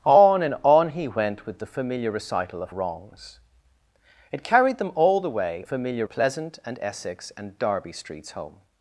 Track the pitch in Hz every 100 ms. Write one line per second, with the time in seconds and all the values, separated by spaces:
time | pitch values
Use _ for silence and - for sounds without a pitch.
0 | - 196 196 190 156 127 139 151 165 139
1 | 139 110 104 104 - 95 107 - 127 123
2 | 113 104 - 92 90 90 90 95 92 85
3 | 101 - - - _ _ _ _ _ _
4 | _ _ _ 139 - 233 262 254 190 156
5 | 170 196 180 110 87 85 - 131 127 120
6 | 110 - 131 147 160 - 120 120 101 -
7 | 98 92 - - 104 92 113 98 85 -
8 | - 76 - - 76 95 _ _